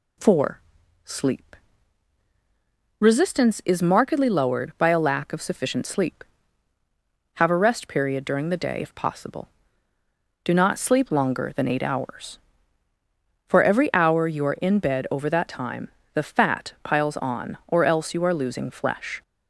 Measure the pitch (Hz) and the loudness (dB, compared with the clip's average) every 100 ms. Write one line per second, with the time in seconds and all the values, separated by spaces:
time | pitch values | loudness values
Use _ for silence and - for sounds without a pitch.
0 | _ _ - 175 - - _ _ _ _ | _ _ 4 4 2 -4 _ _ _ _
1 | - - 135 120 _ - _ _ _ _ | -14 -4 -2 -2 _ -20 _ _ _ _
2 | _ _ _ _ _ _ _ _ _ _ | _ _ _ _ _ _ _ _ _ _
3 | 214 226 381 - 240 - - 180 175 190 | 4 6 2 2 2 2 -2 0 4 4
4 | 262 294 262 175 127 123 127 - 165 170 | 4 0 2 2 0 -2 -6 0 2 4
5 | 147 139 - 156 - - 131 127 - - | 2 -2 -6 -10 -8 -6 -4 -4 -4 -4
6 | 160 _ - _ _ _ _ _ _ _ | -4 _ -20 _ _ _ _ _ _ _
7 | _ _ _ - 165 175 214 240 - 147 | _ _ _ 0 2 4 2 0 -4 -2
8 | 139 135 139 139 160 175 - - 147 - | -2 -4 -4 -4 -4 -4 -4 -6 -10 -6
9 | - - - - - _ _ _ _ _ | -6 -6 -16 -16 -18 _ _ _ _ _
10 | _ _ _ _ - 175 190 - - 254 | _ _ _ _ -2 2 2 0 2 2
11 | 269 147 131 127 135 139 135 131 135 131 | 2 0 0 -2 -6 -4 -2 -2 -4 -4
12 | 131 - - - _ _ _ _ _ _ | -6 -14 -20 -20 _ _ _ _ _ _
13 | _ _ _ _ _ 180 - 208 294 180 | _ _ _ _ _ 4 4 2 2 2
14 | 160 160 160 151 143 - 185 208 151 131 | 4 2 0 -2 -4 -2 0 0 0 -2
15 | 127 139 147 165 - - 123 117 113 _ | -4 -4 0 -2 -2 -8 -8 -8 -12 _
16 | _ - 147 - 190 - - - - 151 | _ -6 -2 0 2 0 -6 -18 -2 0
17 | 151 - 131 120 - - _ 170 156 160 | 0 -4 -6 -6 -8 -12 _ 2 2 0
18 | - 170 175 170 127 127 135 - 131 - | -2 -4 -2 -2 -4 -4 -10 -6 -6 -6
19 | - - _ _ | -10 -14 _ _